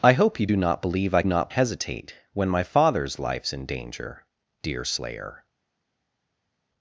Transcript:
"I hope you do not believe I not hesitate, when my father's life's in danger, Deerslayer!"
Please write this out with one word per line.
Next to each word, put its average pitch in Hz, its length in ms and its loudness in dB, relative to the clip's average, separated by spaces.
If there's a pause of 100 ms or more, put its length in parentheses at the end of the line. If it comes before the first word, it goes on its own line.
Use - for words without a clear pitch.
"I 127 100 8
hope 196 260 2
you 104 80 2
do 104 100 2
not 87 260 2
believe 92 320 0
I 87 100 6
not 90 260 0
hesitate, 101 680 -4 (160)
when 98 160 -2
my 90 160 0
father's 113 560 0
life's 64 320 -6
in 67 140 -10
danger, 60 580 -10 (380)
Deerslayer!" 60 840 -8 (1400)